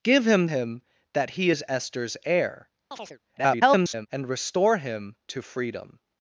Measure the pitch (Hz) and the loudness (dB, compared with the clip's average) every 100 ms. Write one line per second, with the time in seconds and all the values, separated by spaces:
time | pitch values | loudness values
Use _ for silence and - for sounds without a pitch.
0 | 226 277 226 202 170 143 117 117 _ _ | 4 4 6 4 4 0 -4 -8 _ _
1 | _ 147 123 - 180 151 - 131 - 127 | _ -4 -4 0 0 0 -2 -6 -4 -8
2 | 117 - 147 175 120 - - _ _ 262 | -8 -6 -2 0 0 -6 -20 _ _ -16
3 | 202 139 _ - 135 123 262 214 175 113 | -16 -20 _ -2 0 4 4 4 2 -4
4 | 107 143 127 127 - 185 208 214 135 110 | -8 -8 -6 -6 -4 2 2 2 -2 -8
5 | 101 - - 131 - 127 120 98 101 _ | -10 -16 -14 -12 -10 -6 -6 -6 -14 _
6 | _ _ | _ _